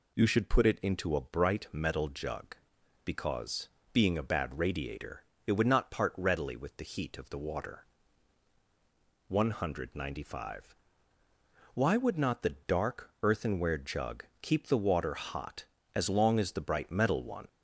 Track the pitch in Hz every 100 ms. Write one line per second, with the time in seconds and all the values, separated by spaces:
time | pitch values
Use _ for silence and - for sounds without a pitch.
0 | _ - 113 120 98 - 110 104 101 92
1 | 90 73 65 82 90 107 - 76 78 78
2 | 76 71 65 57 - - _ _ _ _
3 | - - - 62 58 - - _ _ 123
4 | 101 82 67 78 65 69 87 87 62 55
5 | - - _ _ - 101 113 131 - -
6 | 104 - 92 85 69 60 69 - - -
7 | 87 - 69 71 76 76 - - _ _
8 | _ _ _ _ _ _ _ _ _ _
9 | _ _ _ 95 110 107 85 69 64 76
10 | 69 71 73 62 53 50 - _ _ _
11 | _ _ _ _ _ _ - - 143 220
12 | 254 170 135 120 - 69 - 90 110 -
13 | - _ 104 107 113 95 85 78 69 -
14 | 62 58 - _ - 156 - 123 101 87
15 | 80 71 - - - - - _ _ -
16 | 90 98 110 113 95 - 78 76 - 90
17 | 110 73 60 101 - _